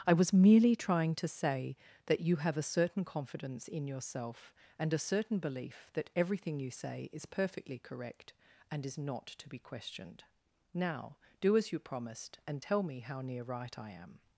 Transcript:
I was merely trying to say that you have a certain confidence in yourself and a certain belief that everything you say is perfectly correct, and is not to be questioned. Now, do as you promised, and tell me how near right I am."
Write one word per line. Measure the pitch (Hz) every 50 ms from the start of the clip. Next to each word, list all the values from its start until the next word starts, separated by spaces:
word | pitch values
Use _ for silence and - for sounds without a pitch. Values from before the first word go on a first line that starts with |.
| -
I | 185 170
was | 160 180 - 202
merely | 185 185 208 220 226 226 240 233
trying | - - - 180 165 160 160 160
to | - -
say | - - - - 151 135 131 131 131 135 _ - - - _ _
that | - 156 -
you | 170 165 175
have | 143 151 175 139
a | 151 139
certain | - - 175 170 175 - 202 180
confidence | - - 156 139 - - - - 135 131 117 -
in | - - 160 143
yourself | 139 135 131 123 - - 135 120 117 117 - - - _ _ - - _ -
and | 160 160 160
a | 151
certain | - - 196 202 226 _ 220
belief | 190 156 151 131 127 123 - - - - - _
that | 160 - - _
everything | 175 175 175 208 190 - 165 151 143
you | 135 127
say | - - - 135 123 127 127 -
is | - 151 -
perfectly | - - - 190 185 - - - - 135
correct, | 120 - - 135 123 120 117 - _ - - _ _ _ _ - _ - _
and | 156 147 135
is | 139 135
not | 160 143 143 131 - -
to | - - - - 135
be | 131 127
questioned. | _ - - 113 - - - - 92 87 - - - _ _ _ _ _ _ _ _ _ -
Now, | 175 180 175 156 123 110 123 143 _ _ _ _ _
do | - 190 208
as | 220 214 -
you | - 151
promised, | _ - 139 123 120 117 113 - - - - - _
and | - 147 139
tell | - - 202 208
me | 196 160 131 127
how | 113 120 143 131
near | 131 127 127 123
right | 120 120 123 120 123 120 - 117
I | 110 107
am." | 95 85 87 85 80 - _ _ _